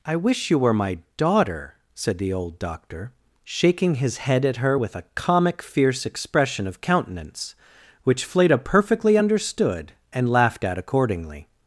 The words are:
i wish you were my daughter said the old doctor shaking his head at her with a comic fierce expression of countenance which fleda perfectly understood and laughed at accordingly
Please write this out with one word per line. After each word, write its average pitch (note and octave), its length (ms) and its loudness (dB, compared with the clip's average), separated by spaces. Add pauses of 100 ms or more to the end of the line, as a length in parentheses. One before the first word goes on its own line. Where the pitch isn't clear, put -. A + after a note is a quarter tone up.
i D#3 120 -4
wish G#3+ 340 -2
you E3 80 4
were B2 160 4
my G2 240 0 (180)
daughter C3 600 0 (180)
said G2+ 240 -4
the F#2+ 160 -2
old F2 240 -6
doctor E2+ 540 -10 (320)
shaking F3 520 0
his B2 220 -2
head C3 280 0
at C3 100 0
her C3+ 200 0
with A#2+ 220 -2
a F2+ 80 -10 (100)
comic F3 480 0
fierce C3 440 0
expression - 600 -2
of F#2 140 -8
countenance - 720 -4 (520)
which B2+ 180 2
fleda F3+ 360 4
perfectly G#3+ 580 2
understood G#3 760 0 (200)
and B2 180 0
laughed A#2+ 320 4
at F#2 140 -2
accordingly F2+ 720 -2 (180)